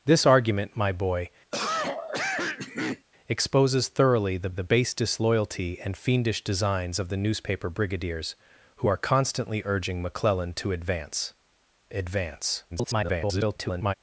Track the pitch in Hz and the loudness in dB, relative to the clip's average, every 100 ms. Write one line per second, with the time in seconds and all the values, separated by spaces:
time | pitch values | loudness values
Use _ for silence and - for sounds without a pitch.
0 | - 160 143 131 113 101 104 - 101 90 | 6 6 8 6 6 0 -2 0 0 2
1 | 95 90 90 _ _ - 622 659 605 605 | 0 0 -4 _ _ -6 -2 -2 -2 -6
2 | 659 - 762 762 - - 147 - - - | -8 -4 -4 -4 -6 -6 -10 -6 -6 -6
3 | _ _ - 117 - 135 135 131 - - | _ _ -6 -4 2 4 4 2 0 4
4 | 135 120 98 92 95 90 90 117 123 - | 4 4 2 -2 -4 -6 2 2 2 -2
5 | 113 - 113 113 104 - 87 87 95 95 | -2 2 2 2 0 -2 -4 -4 -6 -2
6 | - 127 113 104 - 92 101 95 90 90 | 0 2 2 -2 -2 0 0 0 -2 -4
7 | 90 98 104 110 - 95 92 82 101 92 | -2 0 0 -2 -2 -4 -2 -2 -2 -2
8 | 90 80 78 - _ - _ - - 95 | -4 -6 -8 -12 _ -20 _ -2 0 0
9 | - 135 135 - - 107 101 98 90 90 | 2 2 2 -4 -4 -4 0 -2 -2 -4
10 | 87 - 110 92 87 87 104 87 85 85 | -4 0 0 0 -2 -4 -4 -4 -2 -4
11 | 73 - - _ _ _ _ _ _ 98 | -4 -8 -8 _ _ _ _ _ _ -6
12 | 90 98 82 71 - - _ 85 120 113 | -4 -4 -4 -6 -6 -6 _ -6 -2 -2
13 | 90 90 101 95 110 - - 90 101 95 | 0 0 0 0 0 -2 -4 -2 -2 0